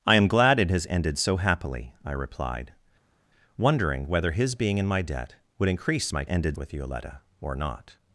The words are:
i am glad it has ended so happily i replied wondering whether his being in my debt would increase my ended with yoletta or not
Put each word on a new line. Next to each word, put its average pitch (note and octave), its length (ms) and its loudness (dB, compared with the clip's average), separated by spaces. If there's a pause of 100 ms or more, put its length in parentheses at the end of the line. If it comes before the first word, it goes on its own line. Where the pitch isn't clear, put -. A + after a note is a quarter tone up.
i A2 100 6
am G2+ 120 6
glad A#2+ 320 6
it F2 120 2
has E2+ 180 0
ended E2 300 0
so F#2+ 180 0
happily C#2+ 560 -4 (100)
i C#2+ 100 -8
replied C2 600 -8 (840)
wondering F2 520 0
whether E2+ 240 2
his B2 220 -2
being G2+ 240 0
in G2 80 0
my F#2+ 140 0
debt C2+ 340 -8 (240)
would F#2+ 100 4
increase D3+ 440 -2
my C#2+ 180 -4
ended D#2 300 0
with C#2+ 160 -10
yoletta C2 480 -8 (220)
or C#2+ 120 -6
not C2+ 420 -6 (180)